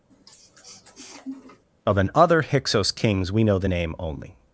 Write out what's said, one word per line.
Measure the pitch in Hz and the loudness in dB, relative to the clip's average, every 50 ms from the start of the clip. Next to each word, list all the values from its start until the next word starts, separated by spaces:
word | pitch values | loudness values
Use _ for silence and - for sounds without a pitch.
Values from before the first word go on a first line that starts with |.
| _ _ _ _ _ - - - - _ _ - - - - - _ - _ - - - - - - 269 269 269 - - - _ _ _ _ _ _ | _ _ _ _ _ -20 -20 -20 -20 _ _ -20 -20 -20 -20 -20 _ -20 _ -20 -20 -20 -20 -16 -16 -16 -16 -16 -18 -20 -20 _ _ _ _ _ _
Of | 113 101 | 0 0
an | 98 95 95 - | 2 0 0 4
other | 147 170 170 170 160 | 4 4 6 4 2
Hyksos | 143 - - 135 - - - 110 95 - | 2 0 -2 -2 -2 0 0 0 0 -2
kings, | - - - 117 101 95 92 87 | -4 -2 0 0 0 0 -2 -2
we | 98 113 113 | 0 2 2
know | 107 101 | 4 2
the | 95 95 | 2 2
name | 87 87 87 85 80 80 - | 0 0 -2 -2 -4 -6 -8
only. | 85 80 73 69 - - - _ _ _ | -8 -8 -8 -10 -14 -18 -20 _ _ _